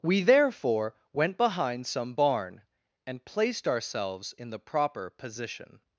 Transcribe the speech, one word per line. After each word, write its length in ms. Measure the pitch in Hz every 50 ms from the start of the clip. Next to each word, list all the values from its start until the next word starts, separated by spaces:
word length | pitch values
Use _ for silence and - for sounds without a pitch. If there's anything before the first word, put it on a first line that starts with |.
We 220 | - - 190 202 180
therefore 720 | 196 262 285 294 269 - - - 127 113 107 107 110 _ _ _ _ -
went 240 | 139 156 180 190
behind 480 | - 240 226 185 180 147 123 123 123 123
some 300 | - - 131 120 123
barn, 500 | 123 147 143 143 131 110 95 90 90 87 _ _ _ _ _ _ _ _ _
and 180 | 131 127 123 _
placed 420 | - - 202 220 247 226 - -
ourselves 680 | 165 127 117 - - - 113 101 95 95 95 101 - -
in 120 | - 120 120
the 100 | 110 101
proper 500 | _ - - 151 147 147 - 104 95 90
position. 680 | _ - - 123 104 117 120 110 - - - - - 110 _ _ _